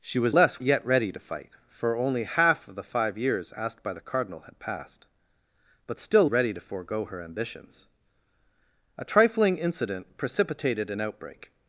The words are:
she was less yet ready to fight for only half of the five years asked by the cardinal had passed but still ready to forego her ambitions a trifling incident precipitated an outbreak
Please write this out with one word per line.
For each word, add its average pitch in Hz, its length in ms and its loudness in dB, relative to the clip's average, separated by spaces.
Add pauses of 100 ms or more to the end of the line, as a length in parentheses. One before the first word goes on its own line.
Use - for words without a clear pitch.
she - 160 -4
was 120 180 2
less 165 320 4
yet 131 220 2
ready 117 260 2
to - 80 -12
fight 73 320 -10 (160)
for 117 300 -2
only 123 280 -2
half 165 440 2
of 95 60 -18
the 95 80 -8
five 110 340 -2
years 110 400 -2
asked 113 260 -6
by 95 120 -6
the 85 60 -12
cardinal 117 400 -4
had - 180 -20
passed - 480 -10 (800)
but 117 120 -8
still 202 280 4
ready 120 300 2
to 90 60 -8
forego 98 460 -6
her 90 140 -10
ambitions - 680 -10 (1080)
a - 80 -10
trifling 220 540 4
incident 104 580 -4
precipitated 123 720 -2
an 104 120 -4
outbreak 104 500 -8 (180)